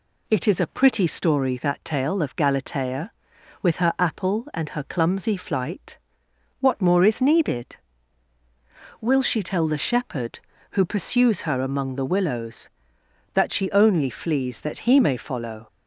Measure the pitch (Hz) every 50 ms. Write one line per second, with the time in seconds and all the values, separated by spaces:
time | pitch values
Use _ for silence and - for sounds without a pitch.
0 | _ _ _ _ _ _ 220 202 - 220 185 - 190 - _ - 269 269 - -
1 | 190 165 - - - 165 151 143 135 131 127 123 - 143 - - _ - 165 139
2 | 131 151 190 202 156 131 - - 147 143 139 135 - - - 147 131 127 127 135
3 | 165 226 _ _ _ _ _ _ - - - _ - 180 165 - 180 170 - -
4 | 180 160 - - - 185 202 220 247 - - 170 160 - - 160 139 _ - 175
5 | 165 175 185 196 - 226 208 180 - - 151 131 123 139 - - _ - - _
6 | _ _ _ _ _ _ _ _ _ _ _ _ 262 262 - _ 190 175 175 175
7 | 180 208 214 - 254 277 320 339 302 - 135 120 123 _ - _ _ _ _ _
8 | _ _ _ _ _ _ _ _ _ _ _ _ _ _ _ - - - - _
9 | - 226 262 269 254 - - 226 180 - - 175 160 156 151 143 - - 240 240
10 | - _ - 143 120 120 - - _ _ _ _ _ _ - 202 185 - - 202
11 | - - - 240 247 247 208 - - 160 139 127 131 135 139 139 135 135 131 131
12 | 135 135 180 202 196 156 123 120 117 117 - - - - _ _ _ _ _ _
13 | _ _ _ _ _ _ _ 190 185 - - - 190 175 - 202 214 220 190 170
14 | 139 131 - - - 170 156 139 131 127 120 - - 156 - - - 233 254 285
15 | 226 151 131 120 - - 139 120 117 117 113 107 110 _ _ _ _